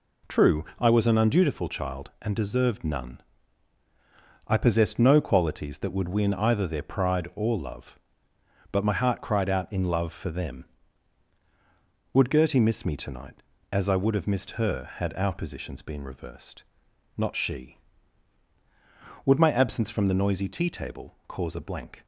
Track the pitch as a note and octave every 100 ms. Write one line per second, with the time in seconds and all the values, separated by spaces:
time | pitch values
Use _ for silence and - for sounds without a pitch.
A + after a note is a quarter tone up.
0 | _ _ _ - F#3+ D2+ - - A#2+ A#2
1 | A2 A2 A2 C#3+ E3 - E2+ - C2+ C2+
2 | C#2 _ G#2+ G2+ G2 B2 B2+ G#2+ D#2+ C#2+
3 | B1 B1+ _ _ _ _ _ _ _ _
4 | _ _ _ _ - A2 A#2+ G#2 G#2 -
5 | A#2+ D3 - G2 D#2+ - D2 - G2 F#2+
6 | F2 G2+ G2+ G2 A2 G#2+ F2+ D#2 - -
7 | F#2 F#2 D#2+ - A2 G#2+ C2 A#1+ - -
8 | _ _ _ _ _ _ _ G2 G#2 F#2+
9 | B2+ A#2 - G#2 F#2+ F#2+ F2 G2 F#2 E2+
10 | E2+ - F2+ E2 E2 C2 - _ _ _
11 | _ _ _ _ _ _ _ _ _ _
12 | _ C3 B2+ D3+ D#3+ C3 A2 A2+ F2 D2+
13 | - B1+ C2+ - _ _ _ G2+ F#2+ F#2+
14 | G#2 G#2 F#2+ G2 - - A2 C2+ - -
15 | E2+ - G2 F2+ D2 C#2 - C2+ - D2
16 | C#2 C2 B1+ A#1+ - - _ _ _ _
17 | _ - G#2+ - - C#2+ B1+ _ _ _
18 | _ _ _ _ _ _ _ _ _ _
19 | - - - C3+ D#3+ - C3 - G#2+ -
20 | G2 F#2+ G2+ F#2+ G2 - F2 - C2 -
21 | C2 _ - - E2+ E2 D#2 E2+ B1+ -